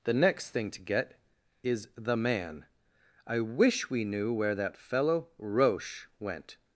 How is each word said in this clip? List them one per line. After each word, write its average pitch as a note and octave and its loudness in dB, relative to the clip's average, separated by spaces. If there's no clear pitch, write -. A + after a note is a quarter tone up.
The A#2 2
next D#3 2
thing G#2+ -2
to - -14
get G2+ -4
is A#2+ -2
the A#2 -2
man. F#2 -2
I A#2 0
wish B2 2
we B2 0
knew G#2 -2
where G#2 0
that G2 -4
fellow D#3+ 0
Roche G#2+ 0
went. F2+ -8